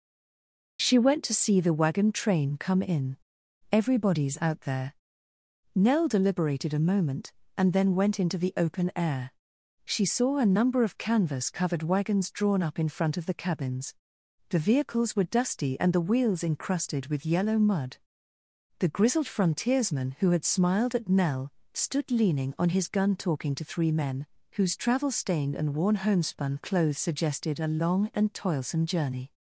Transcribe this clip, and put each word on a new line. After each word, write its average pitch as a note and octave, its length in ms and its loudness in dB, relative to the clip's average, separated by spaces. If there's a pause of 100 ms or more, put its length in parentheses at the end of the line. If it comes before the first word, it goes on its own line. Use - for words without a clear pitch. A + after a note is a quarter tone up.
(840)
"She B3+ 140 2
went C4+ 280 2
to G#3+ 100 -2
see F#3+ 260 2
the E3 140 2
wagon D#3+ 360 2
train D3 460 0
come F#3 240 0
in. C#3+ 380 -2 (520)
Everybody's G3 680 2
out D#3+ 220 -2
there." C3 320 -6 (800)
Nell C4+ 340 4
deliberated E3+ 640 0
a D3+ 60 0
moment D#3+ 560 0 (200)
and F#3+ 200 2
then F#3+ 200 2
went G3+ 240 0
into F3 200 -2
the F#3 180 -2
open F3 400 0
air. C3+ 340 -4 (540)
She - 220 -2
saw C4+ 320 0
a G#3+ 140 4
number B3 300 2
of G#3 140 -2
canvas F3 540 -2
covered E3+ 320 -2
wagons F#3+ 480 0
drawn G3+ 320 0
up D#3 160 -4
in D#3+ 100 0
front D#3 300 -2
of E3 80 -6
the F#3 80 -2
cabins; C3 580 -4 (560)
the F3 100 0
vehicles A#3 560 0
were G3+ 220 0
dusty C#3+ 420 -2
and F3+ 140 2
the E3+ 140 0
wheels A3 360 0
encrusted D#3 680 -4
with D3 180 -4
yellow G3+ 320 0
mud. F3+ 400 0 (800)
The E3+ 100 2
grizzled B3 380 2
frontiersman E3 960 0
who F3+ 100 4
had F3 160 0
smiled F#3+ 480 2
at A3+ 160 -4
Nell C#3+ 420 0 (220)
stood - 360 -4
leaning D#3+ 460 2
on F3 140 2
his F#3 180 0
gun, G3 280 0
talking D3 400 -2
to D#3 80 -8
three E3 280 0
men, C#3 360 -2 (260)
whose F#3 240 0
travel C4 340 0
stained D3 460 -2
and D3 180 -2
worn G3 220 2
homespun E3+ 680 0
clothes D#3+ 360 0
suggested D3+ 600 -2
a D#3+ 80 -2
long E3+ 480 0
and G#3 180 0
toilsome D#3+ 540 -2
journey. C3 460 -4 (200)